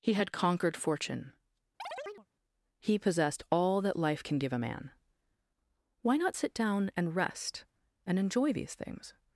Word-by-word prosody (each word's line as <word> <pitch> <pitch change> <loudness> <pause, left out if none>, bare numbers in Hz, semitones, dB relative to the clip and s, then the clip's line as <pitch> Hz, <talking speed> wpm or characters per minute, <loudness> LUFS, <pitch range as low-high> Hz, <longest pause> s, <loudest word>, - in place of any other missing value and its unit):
He 225 - +3
had 205 -1 +1
conquered 175 -2 +2
fortune; 155 -1 -3 1.5
he 215 -1 +2
possessed 170 -8 +1
all 185 +4 +4
that 195 -3 0
life 155 -2 +1
can 150 - -1
give 135 -2 -1
a - - 0
man. 125 +3 -5 1.1
Why 245 +2 +4
not 370 +5 +1
sit - - -2
down 200 -3 +1
and 175 -1 -1
rest 185 - -2 0.4
and 185 0 +2
enjoy 245 +9 +3
these - - -6
things? - - -12
180 Hz, 150 wpm, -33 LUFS, 160-205 Hz, 1.5 s, all